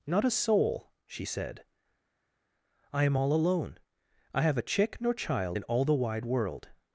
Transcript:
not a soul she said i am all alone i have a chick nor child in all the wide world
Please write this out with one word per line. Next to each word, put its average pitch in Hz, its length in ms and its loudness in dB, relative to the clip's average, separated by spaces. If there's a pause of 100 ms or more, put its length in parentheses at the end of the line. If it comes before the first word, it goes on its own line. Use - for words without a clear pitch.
not 185 180 0
a 254 60 2
soul - 600 0 (140)
she - 200 -10
said - 380 -6 (1300)
i 143 120 2
am 139 120 2
all 135 200 2
alone 160 440 0 (560)
i 139 80 2
have 151 140 2
a - 60 0
chick - 380 0
nor 240 140 0
child 98 460 -2
in 101 100 -2
all 123 200 2
the 151 100 4
wide 113 300 -2
world 113 440 -2 (260)